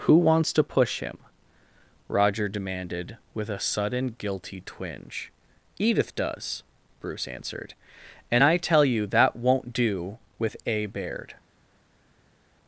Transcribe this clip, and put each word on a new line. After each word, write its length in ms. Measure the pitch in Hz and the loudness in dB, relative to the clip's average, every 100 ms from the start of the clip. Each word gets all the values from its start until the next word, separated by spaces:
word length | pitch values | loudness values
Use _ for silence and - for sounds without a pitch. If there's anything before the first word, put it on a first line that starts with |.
"Who 120 | - 160 | 6 6
wants 340 | 160 160 165 | 6 4 4
to 100 | - | 2
push 360 | 147 - 123 - | 2 2 0 -2
him?" 200 | - - - _ _ _ _ _ _ _ - | -8 -10 -20 _ _ _ _ _ _ _ -2
Roger 420 | 101 104 104 101 | 2 2 2 -4
demanded, 680 | 107 95 92 90 87 87 - _ | -2 -6 -6 -6 -6 -6 -12 _
with 160 | 110 107 | -6 -4
a 80 | 98 | -4
sudden 560 | - - 104 123 127 113 | -4 -2 -2 -2 -4 -4
guilty 460 | 104 98 - 95 | -4 -4 -6 -12
twinge. 680 | - - 92 60 50 - - _ _ _ _ - | -12 -10 -8 -8 -10 -12 -12 _ _ _ _ -2
"Edith 360 | 214 185 - | 2 2 0
does," 500 | - 87 - - - _ _ _ _ | -2 -4 -4 -10 -12 _ _ _ _
Bruce 260 | 87 80 - | -10 -8 -8
answered. 500 | 62 - - - - _ - - - _ | -10 -10 -10 -12 -18 _ -20 -20 -20 _
"And 140 | 123 | 4
I 160 | 143 170 | 4 4
tell 260 | - 160 | 2 4
you 220 | 143 117 | 4 2
that 300 | 104 113 127 | 2 4 4
won't 360 | - 120 135 - | 4 2 2 0
do 460 | 120 117 95 87 113 _ _ | 0 0 0 -6 -10 _ _
with 180 | 113 - | -4 -2
A. 220 | - 110 104 | -4 -2 -4
Baird. 480 | 101 90 62 - - _ _ _ _ _ _ _ _ _ _ _ _ | -6 -6 -8 -10 -18 _ _ _ _ _ _ _ _ _ _ _ _